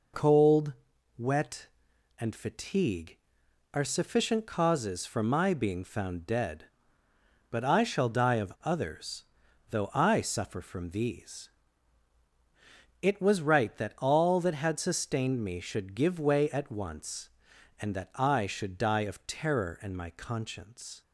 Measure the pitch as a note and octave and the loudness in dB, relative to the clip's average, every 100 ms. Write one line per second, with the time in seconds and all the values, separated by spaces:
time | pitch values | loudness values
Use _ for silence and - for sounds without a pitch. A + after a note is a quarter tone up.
0 | _ - D3+ D3+ D3+ D#3 D3 C3 _ _ | _ 0 6 8 8 6 2 -10 _ _
1 | _ - A#2+ C#3+ D3+ - - _ _ _ | _ -6 0 0 -2 -10 -20 _ _ _
2 | _ _ A2+ - G#2+ - - G3 D#3+ F2 | _ _ -6 -6 -10 -10 -4 0 0 -2
3 | E2 - _ _ _ _ _ C#3+ C#3 - | -8 -20 _ _ _ _ _ -4 -2 -2
4 | E3 A#3 - A3 A3 - E3+ D#3+ G#2+ F2 | 0 -2 0 -2 -4 0 2 2 -2 -6
5 | - A#2+ G#2+ D3 F#3+ D#3 G#2 F2+ F#2 A2+ | -6 -2 0 2 0 0 -2 -2 -6 -6
6 | F#2+ F2 E2+ A2+ G2 D#2 - _ _ _ | -4 -6 -4 -2 -2 -8 -18 _ _ _
7 | _ _ _ _ _ A#2 B2+ F3 A#3 - | _ _ _ _ _ -4 2 2 2 2
8 | B2 A#2 B2 A#2 F#2+ - D3+ E3+ F2 D2+ | 0 4 4 2 0 -6 -4 -2 -4 -6
9 | - - _ _ _ _ _ A2 G2+ C3+ | -14 -14 _ _ _ _ _ -4 -2 2
10 | F3 G3+ F#2 - F#2+ F2+ - F#2 F2 F#2+ | 4 4 0 -4 -4 -8 -10 -8 -6 -2
11 | A#2+ - - - - _ _ _ _ _ | -2 -4 -14 -18 -18 _ _ _ _ _
12 | _ _ _ _ _ _ - - _ _ | _ _ _ _ _ _ -20 -20 _ _
13 | F#3 G3 F#3+ G3+ D3 D3+ G#2+ - G#2+ - | 0 2 2 4 6 4 4 -2 -6 -2
14 | C3 D3+ F3 F3+ F3 D3 D#3+ D#3+ - E3 | 4 6 6 4 0 0 -2 0 -2 -2
15 | - C#3+ C3 C3 G#2 F2 - A2+ F#2+ G2 | -2 0 0 0 -2 -6 -4 -6 -6 0
16 | D#3+ F3 D3 C#3+ D3+ C3+ C#3+ G#2 F2+ D2+ | 0 2 2 2 2 -2 -6 -6 -6 -8
17 | - - - _ _ - - _ G#2+ F#2+ | -12 -12 -14 _ _ -20 -20 _ -6 -6
18 | F#2 - C3+ C3+ G2 - G2+ F#2 A2 G#2+ | -8 -2 0 0 -2 -6 -8 -2 0 0
19 | G#2 - - - D#3 C3+ F2+ - G2+ F#2 | -2 -6 -12 -6 -2 0 -2 -6 -8 -8
20 | F2 - - A#2 A2 - G2+ A#2 - - | -8 -12 -6 -6 -6 -12 -16 -18 -18 -18
21 | _ | _